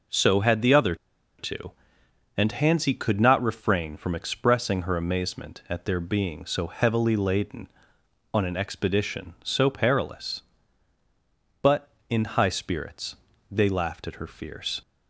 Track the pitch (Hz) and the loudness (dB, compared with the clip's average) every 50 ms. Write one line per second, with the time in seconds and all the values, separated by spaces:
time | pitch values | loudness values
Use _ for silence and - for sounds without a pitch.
0 | _ _ - - - 110 95 101 101 120 113 110 110 123 135 147 120 95 85 - | _ _ -4 2 4 4 4 6 4 4 4 4 4 6 6 6 6 4 -2 -2
1 | _ _ _ _ _ _ _ _ - - - - - - _ _ _ _ _ _ | _ _ _ _ _ _ _ _ -12 -10 -10 -8 -10 -12 _ _ _ _ _ _
2 | _ _ _ _ _ _ _ - 104 110 - - 147 156 165 160 - 147 127 - | _ _ _ _ _ _ _ 0 0 0 0 0 2 2 2 2 0 -2 -2 0
3 | - - 104 98 110 127 131 - 120 113 - - - - 98 87 82 78 78 78 | 0 -2 2 4 6 6 4 4 2 -4 -4 -2 0 2 2 2 0 -6 -10 -6
4 | - 92 85 82 - - - - - 120 123 120 - - 101 92 85 90 90 85 | -4 -4 -4 -4 -6 -8 -10 0 2 2 2 2 2 -2 -2 -2 0 0 -2 -2
5 | 85 87 92 92 90 87 - - 85 80 82 - _ - 87 87 _ - 92 87 | 0 -2 -2 -2 -2 -4 -6 -10 -12 -14 -14 -18 _ -8 -8 -6 _ -2 -2 -2
6 | 85 92 107 101 98 90 78 78 80 - - - 85 82 - - - 117 110 117 | -2 -2 -2 0 0 -2 -4 -8 -10 -6 -4 -4 -4 -6 -2 0 0 2 2 2
7 | 117 117 113 104 98 95 95 101 101 - - 117 104 - _ _ _ _ _ _ | 2 2 2 2 2 2 2 0 0 -4 -8 -14 -14 -16 _ _ _ _ _ _
8 | _ _ _ _ _ _ - 107 98 90 90 87 98 - - - - 95 90 104 | _ _ _ _ _ _ -2 -2 0 0 -2 -4 -4 -6 -4 -4 -2 0 2 0
9 | 104 - - - - 85 85 _ - - - - 131 139 - - - 120 139 127 | 0 -2 -8 -10 -12 -12 -20 _ -10 -6 0 0 0 0 0 0 0 2 2 0
10 | 78 73 - - - - - - _ _ _ _ _ _ _ _ _ _ _ _ | -2 -4 -8 -12 -12 -12 -12 -14 _ _ _ _ _ _ _ _ _ _ _ _
11 | _ _ _ _ _ _ _ _ _ _ _ _ - 139 143 - - _ _ _ | _ _ _ _ _ _ _ _ _ _ _ _ 2 2 2 2 -2 _ _ _
12 | _ _ 117 113 110 - - - 107 95 - - - - 90 78 76 78 - - | _ _ -2 -2 -2 0 2 2 2 2 0 -4 -6 -6 -6 -6 -6 -10 -12 -12
13 | - - - _ _ _ _ _ _ _ 101 104 107 101 95 90 85 82 76 - | -14 -14 -14 _ _ _ _ _ _ _ 0 2 2 2 2 0 -2 -2 -6 -8
14 | - 80 - - 80 - - - 80 76 - - - - - - _ _ _ _ | -12 -12 -10 -10 -12 -12 -10 -12 -12 -12 -12 -10 -8 -8 -8 -8 _ _ _ _
15 | _ | _